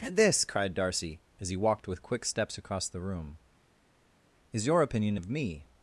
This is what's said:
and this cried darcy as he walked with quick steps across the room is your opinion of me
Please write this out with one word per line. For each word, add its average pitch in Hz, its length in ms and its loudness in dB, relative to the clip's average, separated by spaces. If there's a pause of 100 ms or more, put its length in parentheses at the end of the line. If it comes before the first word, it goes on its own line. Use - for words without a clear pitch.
and 226 140 -2
this 208 280 6
cried 98 280 0
darcy 90 460 -2 (200)
as 92 100 -6
he 92 80 -2
walked 107 300 2
with 92 140 -6
quick - 240 -6
steps - 320 -2
across 98 320 -6
the 90 120 -8
room 82 360 -8 (1160)
is 110 140 -2
your 165 160 4
opinion 107 340 2
of 92 160 -4
me 107 360 -4 (180)